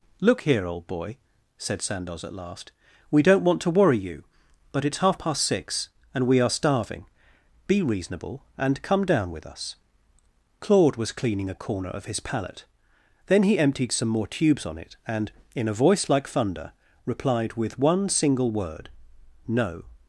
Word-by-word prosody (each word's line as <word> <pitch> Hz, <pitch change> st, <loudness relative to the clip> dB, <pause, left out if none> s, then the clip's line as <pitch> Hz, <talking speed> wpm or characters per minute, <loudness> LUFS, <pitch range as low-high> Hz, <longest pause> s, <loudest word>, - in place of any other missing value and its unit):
'Look 240 Hz, +6 st, +4 dB
here, 140 Hz, -, +2 dB
old 85 Hz, -1 st, -8 dB
boy,' 85 Hz, -2 st, -8 dB, 0.4 s
said -, -, -5 dB
Sandoz 90 Hz, -3 st, -5 dB
at -, -, -11 dB
last, 90 Hz, -3 st, -13 dB, 0.4 s
'we 150 Hz, -, +7 dB
don't 190 Hz, +5 st, +6 dB
want 175 Hz, 0 st, +3 dB
to 175 Hz, -, 0 dB
worry 170 Hz, -, +6 dB
you, 90 Hz, -6 st, -10 dB, 0.5 s
but 140 Hz, -, -2 dB
it's 145 Hz, 0 st, -1 dB
half 190 Hz, -2 st, +2 dB
past 155 Hz, -4 st, -1 dB
six, -, -, -1 dB, 0.2 s
and 125 Hz, -, 0 dB
we 130 Hz, 0 st, +5 dB
are 120 Hz, -1 st, +3 dB
starving. 135 Hz, -4 st, -1 dB, 0.6 s
Be 190 Hz, +2 st, +3 dB
reasonable, 105 Hz, -, -5 dB
and 135 Hz, +1 st, -1 dB
come 195 Hz, 0 st, +1 dB
down 140 Hz, -, +1 dB
with 80 Hz, -, -13 dB
us.' -, -, -9 dB, 0.8 s
Claude 180 Hz, -11 st, +5 dB
was 115 Hz, -2 st, -4 dB
cleaning 100 Hz, -6 st, -3 dB
a 95 Hz, -, -11 dB
corner 95 Hz, -2 st, -6 dB
of -, -, -10 dB
his -, -, -4 dB
palette. -, -, -7 dB, 0.6 s
Then 195 Hz, +2 st, +6 dB
he 210 Hz, +1 st, +4 dB
emptied 135 Hz, -6 st, +1 dB
some 120 Hz, -, +1 dB
more 110 Hz, -3 st, -1 dB
tubes 150 Hz, +1 st, +1 dB
on 80 Hz, -, -8 dB
it, 80 Hz, -, -16 dB
and, 110 Hz, -2 st, -4 dB, 0.2 s
in 110 Hz, -, -2 dB
a 105 Hz, -, -2 dB
voice 155 Hz, -, +4 dB
like 140 Hz, -1 st, +2 dB
thunder, 90 Hz, -5 st, -3 dB, 0.3 s
replied 115 Hz, -5 st, -2 dB
with 115 Hz, -1 st, -4 dB
one 175 Hz, +8 st, +2 dB
single 130 Hz, -7 st, +3 dB
word, 90 Hz, -8 st, -7 dB, 0.6 s
'No. -, -, -2 dB
125 Hz, 175 wpm, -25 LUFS, 100-160 Hz, 0.8 s, we